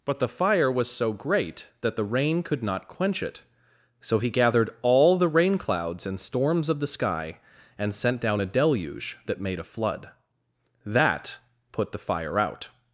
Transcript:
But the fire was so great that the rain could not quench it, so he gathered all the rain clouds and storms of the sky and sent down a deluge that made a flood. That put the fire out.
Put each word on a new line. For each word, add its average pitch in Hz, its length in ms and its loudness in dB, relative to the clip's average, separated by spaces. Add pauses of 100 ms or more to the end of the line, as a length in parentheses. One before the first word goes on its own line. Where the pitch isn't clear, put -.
But 143 140 -2
the 123 100 2
fire 180 420 2
was 123 180 0
so 113 240 0
great 120 560 -4 (120)
that 113 140 0
the 113 80 0
rain 143 400 0
could 135 200 -4
not 95 240 -4
quench 190 340 -2
it, - 220 -8 (560)
so - 180 0
he 113 140 0
gathered 117 400 4 (100)
all 139 360 6
the 175 100 2
rain 175 300 2
clouds 87 480 -4
and 95 140 -4
storms 147 500 0
of 151 100 0
the 143 80 -2
sky 80 500 -4 (400)
and 104 160 -2
sent 123 260 0
down 107 220 0
a 98 60 0
deluge 117 800 0
that - 160 -4
made 95 180 -4
a 82 40 -8
flood. 98 460 -4 (760)
That 107 540 0 (320)
put - 200 -2
the 95 60 -8
fire 85 420 -2
out. - 300 -4 (240)